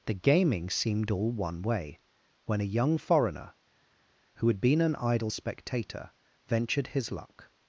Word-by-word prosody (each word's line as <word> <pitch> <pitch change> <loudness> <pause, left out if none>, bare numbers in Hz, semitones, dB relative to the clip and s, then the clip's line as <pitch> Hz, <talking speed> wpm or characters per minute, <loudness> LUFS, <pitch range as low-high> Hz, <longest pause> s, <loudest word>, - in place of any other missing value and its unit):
The 110 - -1
gaming 125 - +3
seemed 110 +1 0
all 105 +3 0
one 90 -7 -4
way, 100 -8 -3 0.5
when 105 -1 -1
a 100 +1 -3
young 140 +7 +3
foreigner, - - +1 0.8
who 115 - +1
had 110 -4 +2
been 145 +8 +4
an 160 -2 +2
idle 120 -2 0
spectator, 115 +2 -6 0.4
ventured 115 +4 0
his 135 -5 -3
luck. - - -12
115 Hz, 150 wpm, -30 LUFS, 105-125 Hz, 0.8 s, been